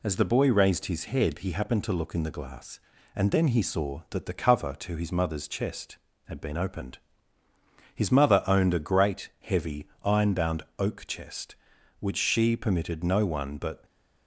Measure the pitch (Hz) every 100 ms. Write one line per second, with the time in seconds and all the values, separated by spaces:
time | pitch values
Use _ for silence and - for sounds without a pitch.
0 | 107 95 95 123 139 101 98 87 - 82
1 | - 131 92 - 95 82 107 113 101 90
2 | 80 85 78 78 65 65 - - _ _
3 | _ - 98 147 165 117 98 87 71 69
4 | - 95 - - - 123 71 69 - 80
5 | 82 90 87 76 - - 101 - - -
6 | _ _ - 76 73 78 92 82 64 -
7 | _ _ _ _ _ _ _ _ - -
8 | 101 127 143 98 - 95 92 87 76 95
9 | 101 95 - _ - 92 80 73 - _
10 | 101 104 104 90 82 80 - - 98 -
11 | - - 71 - - - _ _ _ _
12 | 101 - - - 113 117 113 87 80 80
13 | 87 98 101 76 69 73 80 - _ _
14 | _ _